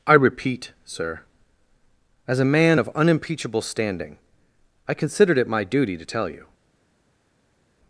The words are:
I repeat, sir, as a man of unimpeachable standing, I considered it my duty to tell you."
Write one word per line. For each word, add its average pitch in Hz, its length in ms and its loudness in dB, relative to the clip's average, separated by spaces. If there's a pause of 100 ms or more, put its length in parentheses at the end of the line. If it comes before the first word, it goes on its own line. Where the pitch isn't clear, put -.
I 147 60 6
repeat, 131 600 2 (120)
sir, 82 360 -8 (1040)
as 131 140 -2
a 131 60 2
man 156 340 4
of 110 160 0
unimpeachable 151 680 0
standing, 85 560 -6 (720)
I 135 60 -4
considered 160 440 2
it 120 100 0
my 107 160 -2
duty 101 340 0
to 80 80 -14
tell 107 240 -6
you." - 200 -14 (1400)